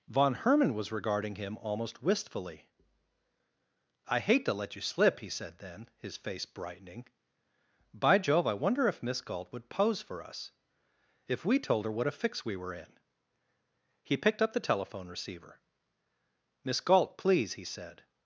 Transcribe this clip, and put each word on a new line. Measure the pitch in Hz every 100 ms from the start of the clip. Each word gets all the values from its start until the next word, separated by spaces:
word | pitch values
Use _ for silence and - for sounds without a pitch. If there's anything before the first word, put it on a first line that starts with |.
| -
Von | 117 139
Herman | 113 233 294 220
was | 107 104
regarding | 110 110 104 104
him | 101 101 110
almost | 110 107 117 -
wistfully. | 135 208 - 104 90 78 _ _ _ _ _ _ _ _ _ _ _ _ _ _ -
"I | 123
hate | - 262
to | -
let | 101 101
you | 101
slip," | - - 202 -
he | 98
said. | - 92 -
Then, | 95 87 117
his | _ 101 -
face | 110 92
brightening, | - - 87 90 92 98 127 _ _ _ _ _ _ _ _
"By | 104 135 196
Jove! | 180 156 139
I |
wonder | 104 156 262 240
if | -
Miss | 120 127
Galt | - 90 92
would | 120 -
pose | - 214 202
for | - 87
us | 78 - - _ _ _ _ _ _ _ -
if | 127
we | 175 269
told | - 110
her | 107
what | 110 131
a | -
fix | 226 -
we | 117
were | 95 90
in." | 87 76 _ _ _ _ _ _ _ _ _ _ _
He | - 139
picked | 214 214
up | 220
the | - -
telephone | 104 95 101 90
receiver. | 87 - 87 82 - _ _ _ _ _ _ _ _ _ _
"Miss | 131 127
Galt, | - 185 147 -
please," | 185 180 101
he | -
said. | 90 - 87 85 _ _